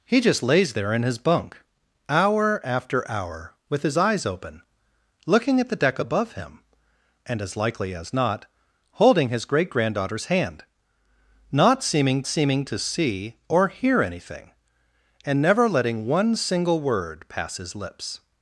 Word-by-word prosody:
He 255 +3 +4
just 205 - +3
lays 160 +8 +4
there 105 0 -2
in 115 +1 0
his 125 -1 -1
bunk, 165 +7 -1 0.5
hour 210 +6 +3
after 125 0 -2
hour, 85 -6 -8
with 145 -2 -3
his 165 -1 -1
eyes 190 +1 +2
open, 90 -1 -8 0.6
looking 235 - +3
at 250 0 -1
the 215 - -2
deck 135 -8 +1
above - - -2
him, - - -14 0.6
and 120 -4 -5
as 95 -2 -8
likely 105 -3 -3
as 85 +6 -12
not 130 -2 -1 0.5
holding 205 - +6
his 120 -2 -3
great 160 +8 +1
granddaughter's 110 -2 -2
hand, 175 - -1 0.9
not 230 - +5
seeming 135 - +2
seeming 140 -3 +1
to 140 - -6
see 110 - -3
or 180 +4 +4
hear 250 +7 +2
anything, 85 -3 -9 0.7
and 140 -1 0
never 205 +9 +5
letting 115 - -1
one 200 - +2
single 175 -5 0
word 85 - -3
pass - - -6
his 90 0 -11
lips. 100 -2 -10
140 Hz, 155 wpm, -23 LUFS, 110-185 Hz, 0.9 s, holding